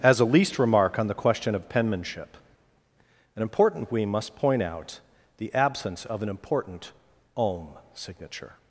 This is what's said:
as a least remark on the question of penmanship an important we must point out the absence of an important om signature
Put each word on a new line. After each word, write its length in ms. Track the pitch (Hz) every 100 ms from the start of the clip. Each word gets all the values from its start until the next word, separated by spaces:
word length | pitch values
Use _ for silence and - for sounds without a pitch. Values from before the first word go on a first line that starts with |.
as 160 | 127 120
a 60 |
least 320 | 117 151 196 -
remark 400 | 120 107 95 -
on 80 |
the 80 | 107
question 400 | - 123 110 -
of 160 | 101 -
penmanship 680 | 123 113 95 87 - 78 - _ _ _ _ _ _ _ _ _
an 80 | -
important 480 | 110 - 214 165 117
we 120 | 113
must 320 | 104 104 -
point 280 | - 143 131
out 360 | 87 82 78 - _ _ _ _
the 160 | 110
absence 520 | 127 139 135 98 90
of 180 | - 107
an 60 | 104
important 640 | 98 - 143 - 87 - _ _ _ _ -
om 320 | 110 90 78 67 -
signature 600 | - - 90 80 - - - _